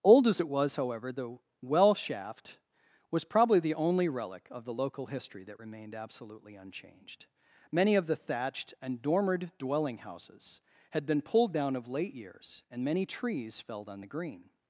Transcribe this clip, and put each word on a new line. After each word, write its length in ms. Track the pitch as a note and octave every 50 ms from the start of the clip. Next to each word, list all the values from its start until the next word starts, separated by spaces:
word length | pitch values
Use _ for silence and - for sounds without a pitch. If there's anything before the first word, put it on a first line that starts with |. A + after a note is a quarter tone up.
| -
Old 240 | F#3+ A3+ C#4+ B3
as 140 | A#3 F#3 -
it 80 | F3
was, 280 | D3 C#3 C#3 C#3+ C#3 -
however, 360 | - C3+ B2 A#2 A2+ A#2 B2+
the 260 | B2+ C3+ B2+ A#2 B2 B2+ _ _ _ _
well 320 | - B2+ C#3+ E3+ G3 G#3 G3+
shaft 680 | - - - C3 G2+ F#2+ G#2 A2+ - _ - - _ _ _ _ _ _ _ _ _ _ _
was 160 | - E3 -
probably 340 | _ - G#3+ A#3 A#3 A3 F3+
the 140 | D#3+ D#3 D#3
only 340 | - D#3 E3+ F3+ F#3 F3+
relic 400 | E3 C3 B2 A2 F#2 F#2+ F#2 _ -
of 140 | - B2 A2+
the 100 | B2 A#2
local 340 | A#2+ C3+ C#3 - - C3
history 360 | G#2+ C#3 B2+ - - - G2 F#2
that 160 | G2+ G#2
remained 380 | - A2+ A2 A2 A2 A2 G#2+ A2
absolutely 600 | A2 A2 A2 - - B2 G#2+ A2 A2 - G#2 G#2
unchanged. 680 | G2 F#2+ G2 F2+ - - F2+ F2 F#2 - - - _ - _ _ _ _ _ _ _ _ _
Many 240 | - E3 F#3+ G#3+ G#3
of 120 | G3 E3+
the 80 | D#3 D#3
thatched 580 | - _ - C#3 A#2+ B2 C3+ - - - - - _
and 200 | C3 C3 B2+ A#2
dormered 500 | A#2 C#3+ E3 G3 G3+ F#3+ F#3 F3 F3+ E3 _
dwelling 420 | _ C#3 B2+ C#3+ D3+ D#3 C3+ A#2 G2
houses 600 | - G#2+ F2 F2 - - - - - - - - _ _ _ _ _ _
had 140 | - D#3+ D3
been 160 | C#3 D#3 D3
pulled 300 | - - - A3+ A#3+ G#3
down 240 | D#3+ D3+ C#3+ C#3 C3
of 120 | B2+ A#2
late 260 | A#2+ B2+ D3 F3 G3+ -
years, 500 | B2 G#2 F2+ - - - - - - _ _
and 160 | B2 A#2+ B2
many 200 | C#3+ D#3+ F#3 F#3+
trees 560 | - - - - A#3+ G#3+ C#3+ A2+ A2 - -
felled 280 | - - A2+ G#2 G#2 G#2
on 120 | G2 G2
the 60 | G2+
green. 440 | G2+ - D3+ F3+ D#3 G#2+ F2 - - _ _ _